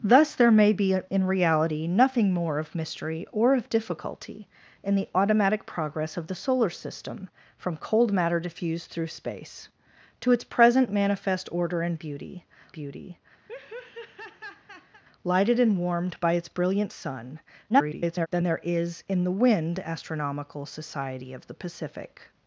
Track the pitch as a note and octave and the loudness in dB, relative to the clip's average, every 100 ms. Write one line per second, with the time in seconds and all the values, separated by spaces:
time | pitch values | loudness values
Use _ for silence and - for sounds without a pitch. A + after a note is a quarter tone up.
0 | F#3+ B3 D#4 - A#3 G#3+ G#3 F#3+ F#3+ F#3 | 6 6 6 4 6 8 6 4 2 2
1 | - F#3+ F#3 F#3+ E3+ D#3 D#3+ D#3 D#3+ F#3 | 0 0 2 2 4 4 2 0 0 4
2 | C4 - G3+ F3+ E3 D3 D#3 E3 D#3+ - | 4 4 2 2 0 -2 -4 -6 -6 -6
3 | D#3 D#3+ - G#3+ A#3+ C4+ - A3+ A3 E3 | -6 -6 -6 2 4 2 2 -2 0 -6
4 | - - - - G#3 _ - _ - G3 | -6 -8 -14 -14 -16 _ -20 _ 0 0
5 | - F3+ G3+ G#3+ G3 G#3 - - D3+ D#3 | 2 0 4 4 4 0 -4 -4 -4 -2
6 | D#3 - D#3+ F#3 - B3+ G3 - - - | -4 -6 -6 -6 0 2 2 0 -12 -10
7 | - A#2+ F3+ _ - _ F3+ D#3+ - A3 | -10 -10 -12 _ -20 _ -6 -6 0 2
8 | A#3+ G3 E3+ E3+ E3+ - E3 E3 - - | 2 2 2 0 -4 -6 -4 -4 -6 -6
9 | D#3+ - A#2+ G#2 - - - _ _ _ | -6 -6 -10 -10 -14 -18 -20 _ _ _
10 | - _ B3 B3 - - A#3 B3 A3+ G3+ | -20 _ 2 2 0 6 6 6 2 2
11 | G3+ G3+ - F#3 - F3 F3 F3 E3+ E3 | 0 0 -2 -4 -4 -4 -2 -2 -2 -4
12 | D#3 C#3+ D#3 F3 _ _ - D#3+ C#3+ D3+ | -6 -10 -10 -14 _ _ -18 -12 -10 -10
13 | D3+ F3 _ _ _ C5 - A#4 A#4+ A#4 | -14 -18 _ _ _ -18 -14 -16 -14 -18
14 | G#4+ - G#4+ _ G#4+ E4 _ F#4 _ - | -18 -16 -18 _ -20 -20 _ -20 _ -20
15 | _ _ F3+ F3+ G3+ A#3+ A#3 F#3+ F3 F3 | _ _ -2 0 2 4 4 2 0 -2
16 | F3+ - E3+ E3+ - - F3+ G3 G#3 - | -4 -2 0 0 -2 -2 0 0 -2 -6
17 | D#3 C3 B2 D#3 _ - _ A#3 D3+ D3+ | -8 -8 -12 -16 _ -20 _ 2 2 -2
18 | E3+ F3 E3 F3 F3 E3 F3 E3+ E3+ E3 | -4 -2 -2 0 0 0 0 -2 -2 -6
19 | - F#3 F3+ F#3+ B3 G3 D#3 E3+ D#3+ E3 | -4 0 0 4 4 4 0 -4 -6 -8
20 | - D#3 D3 C#3+ C#3 D3 C#3+ - D3+ D3 | -6 -4 -4 -4 -8 -12 -12 -12 -10 -8
21 | C3+ C3 B2+ C3 - E3 E3+ - D3 - | -6 -8 -10 -14 -14 -10 -10 -8 -10 -8
22 | - - - _ | -14 -18 -20 _